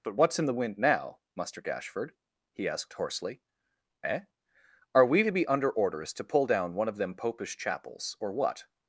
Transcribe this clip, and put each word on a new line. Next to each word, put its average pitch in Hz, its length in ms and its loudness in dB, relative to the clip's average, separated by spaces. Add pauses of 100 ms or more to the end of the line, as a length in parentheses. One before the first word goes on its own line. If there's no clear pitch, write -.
But 104 120 -4
what's 160 260 4
in 156 60 2
the 131 80 0
wind 117 240 -2
now, 104 420 2 (160)
Muster 85 240 -6
Gashford,' 95 540 -6 (400)
he 90 160 -2
asked - 240 -8
hoarsely, 90 480 -6 (600)
'Eh? 139 200 -4 (720)
Are 131 120 10
we 170 180 4
to 214 80 2
be 180 140 0
under 135 240 2
orders 80 440 -2
to - 100 -8
pull 139 220 2
down 92 280 0
one 110 140 0
of 104 80 -4
them 95 180 -2
Popish 113 440 -6
chapels - 600 -6
or 104 140 -4
what? 98 340 -2 (240)